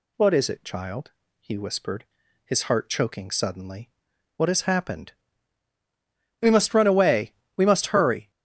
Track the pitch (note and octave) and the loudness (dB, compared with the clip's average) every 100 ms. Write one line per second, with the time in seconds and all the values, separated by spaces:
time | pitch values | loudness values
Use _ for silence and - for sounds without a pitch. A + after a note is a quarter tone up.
0 | _ - G3+ D#3+ - - - F#2 F#2 G#2+ | _ 0 2 4 0 -8 -10 -10 -8 -10
1 | - _ _ _ - G#2 G2 - - G2 | -12 _ _ _ -8 -8 -6 -8 -8 -8
2 | _ _ _ _ _ A#2 - A2+ - - | _ _ _ _ _ -6 -2 -2 -2 -4
3 | A#2 - F#2+ - G2+ F2+ F#2+ G2 A#2 _ | -4 -4 -10 -6 -6 -6 -12 -14 -18 _
4 | _ _ _ - E3 F3+ - F#3 - E2 | _ _ _ -4 -2 0 -2 -4 -4 -12
5 | - _ _ _ _ _ _ _ _ _ | -12 _ _ _ _ _ _ _ _ _
6 | _ _ _ _ A3+ A3 - A3 G#3 F#3+ | _ _ _ _ 4 4 4 2 4 4
7 | F3+ A2+ A2 _ _ - G3 F#3+ - G3+ | 4 2 -2 _ _ 0 2 2 2 2
8 | D3+ G2+ _ _ | 2 0 _ _